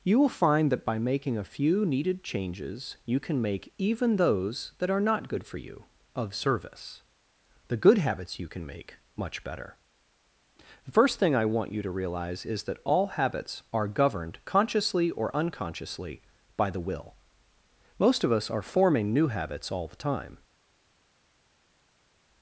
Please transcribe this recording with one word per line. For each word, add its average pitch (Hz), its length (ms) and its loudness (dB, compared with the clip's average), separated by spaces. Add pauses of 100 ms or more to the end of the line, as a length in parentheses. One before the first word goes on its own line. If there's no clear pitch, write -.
You 208 160 4
will 285 100 6
find 151 420 4
that 127 140 0
by 113 120 0
making 123 400 0
a 104 60 -2
few 170 420 0
needed 175 380 -2
changes 92 800 -6
you 123 140 0
can 143 220 -2
make 101 360 -2
even 226 380 2
those 113 640 0
that 180 100 -2
are 196 120 2
not 214 280 -2
good - 160 -4
for - 120 -10
you, - 280 -12 (300)
of 107 180 -4
service; - 720 -4 (640)
the 123 100 -2
good 202 220 8
habits 104 400 -2
you 87 80 -6
can 85 180 -10
make - 300 -14 (200)
much - 280 -6
better. - 340 -10 (1080)
The 135 60 -14
first - 280 4
thing 160 160 4
I 110 100 4
want 110 260 0
you 107 120 -4
to 98 80 -4
realize 87 560 -4
is 107 160 -4
that - 200 -8
all 185 260 0
habits - 520 -4 (100)
are 107 160 0
governed 101 560 0
consciously 190 680 0
or - 240 -2
unconsciously 92 880 -6 (340)
by 101 140 2
the 90 80 -6
will. 85 340 -6 (840)
Most 233 240 4
of 131 80 2
us 107 180 2
are 110 140 -2
forming 139 500 2
new 151 140 4
habits 82 440 -4
all 90 160 -4
the - 160 -16
time. 135 360 -4 (2000)